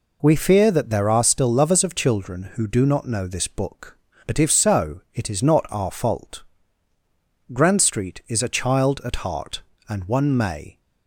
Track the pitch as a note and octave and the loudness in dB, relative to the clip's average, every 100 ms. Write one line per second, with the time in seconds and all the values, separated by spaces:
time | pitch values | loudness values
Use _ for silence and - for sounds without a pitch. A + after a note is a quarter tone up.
0 | _ _ D3 D#3 - F#3+ A3 D#3+ A2+ G#2+ | _ _ 2 2 4 4 6 2 0 0
1 | G2+ A2 A#2+ - B2+ A#2+ D3+ F3+ F#3 - | 2 2 2 2 2 2 2 2 0 -2
2 | C#3 G#2+ F#2 F2+ F#2+ - G#2+ B2 C#3 C#3+ | -2 -2 -4 -12 -10 -6 -2 2 2 0
3 | B2+ G#2+ F#2 F#2 - - G2 - - _ | -2 -4 -4 -4 -6 -6 -8 -8 -20 _
4 | _ _ - A2 D#3 - G#3+ D#3+ - - | _ _ -4 0 2 4 4 2 0 -8
5 | _ - - G2 C3+ D#3 - G#2 F#2+ - | _ -10 -6 0 4 2 0 -6 -6 -2
6 | A#2 F2+ - - - _ _ _ _ _ | -2 -2 -6 -20 -20 _ _ _ _ _
7 | _ _ _ _ _ B2 E3 G3+ - - | _ _ _ _ _ 0 2 4 0 -2
8 | F#2 - - A2+ A#2+ - B2+ C3+ C3+ C#3 | -8 -10 -6 -4 -2 -2 0 2 2 -2
9 | A#2+ - F#2+ D2 - - - _ - G#2 | -6 -6 -6 -6 -8 -14 -16 _ -10 -8
10 | F#2 B2+ C#3+ B2+ G#2 D2+ G2 _ _ _ | -2 0 2 0 -2 -6 -12 _ _ _